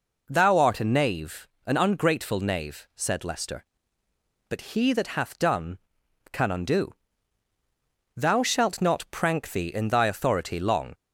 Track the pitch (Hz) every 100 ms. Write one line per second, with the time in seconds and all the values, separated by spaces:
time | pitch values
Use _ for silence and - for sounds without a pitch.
0 | _ _ - 143 190 185 135 - 110 131
1 | 139 85 78 - - _ - 135 190 190
2 | 165 156 - 101 101 90 76 - - -
3 | - 90 87 76 - 65 _ _ _ _
4 | _ _ _ _ _ 113 - 214 254 233
5 | 196 - 131 - 170 104 82 92 _ _
6 | _ _ - - 117 90 90 185 - -
7 | _ _ _ _ _ _ _ _ _ _
8 | _ - 151 220 247 - 226 - 175 -
9 | - - 165 165 - 98 85 107 110 120
10 | 113 95 139 95 - 87 98 98 65 -
11 | _